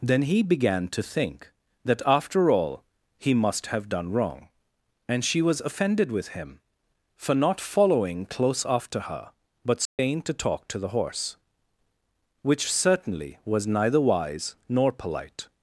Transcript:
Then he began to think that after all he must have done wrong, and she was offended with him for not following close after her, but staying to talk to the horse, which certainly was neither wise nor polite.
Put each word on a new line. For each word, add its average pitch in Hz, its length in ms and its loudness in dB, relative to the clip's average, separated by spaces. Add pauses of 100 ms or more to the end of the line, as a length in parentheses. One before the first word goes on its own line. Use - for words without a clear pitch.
Then 127 220 2
he 175 180 2
began 123 480 2
to 110 140 -4
think - 480 -4 (340)
that 120 200 2
after 147 440 2
all 82 340 2 (360)
he 135 140 2
must 110 340 2
have 107 200 -6
done 90 240 -4
wrong, 104 380 -4 (580)
and 123 160 -2
she - 180 0
was 165 200 2
offended 196 500 0
with 101 180 -2
him 71 300 -10 (560)
for - 200 -2
not 147 260 2
following 107 640 2
close 127 400 -2
after 120 360 -2
her, - 280 -10 (360)
but 120 160 2
staying 139 420 -2
to 160 100 -4
talk - 360 -4
to 104 100 -6
the 95 100 -4
horse, 95 480 -4 (1040)
which 143 280 0
certainly 90 760 0
was 107 220 0
neither 110 340 2
wise 85 540 0 (140)
nor 127 240 2
polite. 73 560 -10 (140)